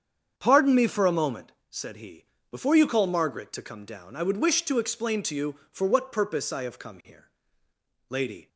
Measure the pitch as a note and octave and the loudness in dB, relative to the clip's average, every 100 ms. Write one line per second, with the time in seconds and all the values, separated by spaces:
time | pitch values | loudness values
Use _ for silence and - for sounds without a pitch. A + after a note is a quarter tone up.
0 | _ _ _ _ A3+ C#4 C#4 B3+ A#3+ - | _ _ _ _ 6 6 6 4 4 2
1 | F#3 E3+ D3+ A2+ - _ _ - B2 G2+ | 2 2 -2 -4 -12 _ _ -12 -12 -12
2 | G#2+ E2 _ _ _ B2+ C4 D#4 D#4 A#3 | -16 -18 _ _ _ -4 4 6 6 4
3 | F#3 F3 D#3 A2+ G#2 - - G#2+ G#2 G2+ | 2 0 -2 -4 -10 -12 -12 -16 -14 -14
4 | F2+ C3 F3+ G3 E4 - - C4 - - | -14 -6 -4 0 0 0 0 -2 -2 -6
5 | A3+ G#3+ - D3 D3 C#3 _ - F#3+ B3+ | -4 -4 -4 -4 -6 -8 _ -4 2 2
6 | - G#3+ G3+ D3+ - C#3+ B2 - A#2+ F#2 | 0 -4 -2 -2 -4 -6 -8 -10 -16 -16
7 | - D#2+ _ _ _ _ _ _ _ _ | -20 -20 _ _ _ _ _ _ _ _
8 | _ C3 B2+ F#2 E2 | _ -4 -4 -6 -18